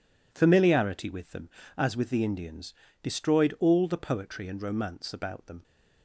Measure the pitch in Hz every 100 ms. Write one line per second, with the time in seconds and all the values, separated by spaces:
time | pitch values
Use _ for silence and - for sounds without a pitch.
0 | _ _ _ - 165 185 185 147 101 92
1 | 101 90 - - 82 - - - 131 110
2 | 113 123 110 95 82 80 - _ _ _
3 | 135 - - 156 151 - 165 170 180 170
4 | - 113 101 - 92 98 101 107 101 87
5 | - 101 95 95 - 87 _ _ _ _